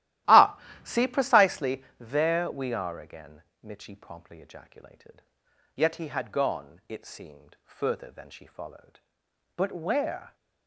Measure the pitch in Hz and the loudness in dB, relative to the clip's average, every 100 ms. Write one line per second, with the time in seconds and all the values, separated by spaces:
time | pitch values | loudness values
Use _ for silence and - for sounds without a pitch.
0 | _ _ - 208 - - - - - - | _ _ 10 10 10 2 -20 -20 -4 0
1 | 254 277 247 226 190 - 135 135 - _ | 2 0 6 6 6 2 -4 -4 -10 _
2 | 113 143 160 170 175 139 131 110 90 85 | -4 0 2 0 -2 -4 -4 -2 -4 -6
3 | 76 80 73 76 _ _ 107 101 - 95 | -12 -16 -16 -20 _ _ -14 -14 -14 -18
4 | - 85 - 82 73 78 - - - - | -16 -16 -16 -20 -18 -20 -20 -20 -20 -20
5 | - - _ _ _ _ _ - 160 165 | -20 -20 _ _ _ _ _ -2 -2 0
6 | 156 131 113 139 135 82 71 82 _ 110 | -8 -6 -4 -2 -2 -4 -12 -20 _ -14
7 | - - 85 71 73 - _ - 139 107 | -12 -16 -16 -18 -20 -20 _ -6 -4 -4
8 | 62 65 71 - - - 78 - - - | -10 -16 -18 -20 -18 -14 -14 -14 -20 -20
9 | _ _ _ _ _ - 196 175 160 277 | _ _ _ _ _ -4 -4 -4 -4 -2
10 | 202 87 - _ _ _ | -2 -6 -14 _ _ _